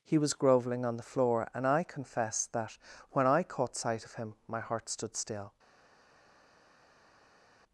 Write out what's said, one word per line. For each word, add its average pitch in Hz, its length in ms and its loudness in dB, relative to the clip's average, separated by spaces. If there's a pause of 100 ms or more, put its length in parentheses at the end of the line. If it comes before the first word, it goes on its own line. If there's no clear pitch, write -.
He - 140 0
was 147 160 2
grovelling 123 520 4
on 117 120 -2
the 117 60 -10
floor, 120 500 2
and 123 120 -4
I 147 180 4
confess - 680 -4
that, 113 260 -6 (340)
when 131 160 4
I 151 160 4
caught - 320 -4
sight 113 280 -2
of - 120 -20
him, 110 200 -8 (120)
my 113 120 -4
heart 110 300 -4
stood - 260 -6
still. 101 380 -8 (2250)